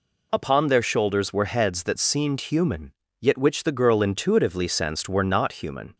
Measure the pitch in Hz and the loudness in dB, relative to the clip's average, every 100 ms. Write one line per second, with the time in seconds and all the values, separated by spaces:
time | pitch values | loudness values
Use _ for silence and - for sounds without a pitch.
0 | _ _ _ 214 - 135 151 127 - 120 | _ _ _ -4 2 2 4 2 2 0
1 | 104 101 98 98 101 120 104 90 104 92 | 2 0 0 -2 -2 0 0 -2 -4 -2
2 | - 143 147 135 - 156 175 82 73 _ | 0 0 -2 -4 -2 0 0 -2 -10 _
3 | _ _ 117 - 143 - - 127 123 107 | _ _ 0 2 2 2 -4 2 4 4
4 | 101 98 - 220 117 90 90 - 80 78 | 2 0 0 2 2 0 -2 -2 -4 -4
5 | - 95 95 98 131 - 82 67 52 | -2 0 2 2 0 -4 -10 -10 -12